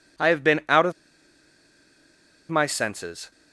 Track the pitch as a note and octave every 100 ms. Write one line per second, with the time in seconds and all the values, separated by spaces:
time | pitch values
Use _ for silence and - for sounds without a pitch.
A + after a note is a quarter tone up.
0 | _ _ D#3+ E3 C#3+ D3+ - D3 F3 -
1 | _ _ _ _ _ _ _ _ _ _
2 | _ _ _ _ - D#3+ D3 - A2+ G2
3 | F2 E2 - _ _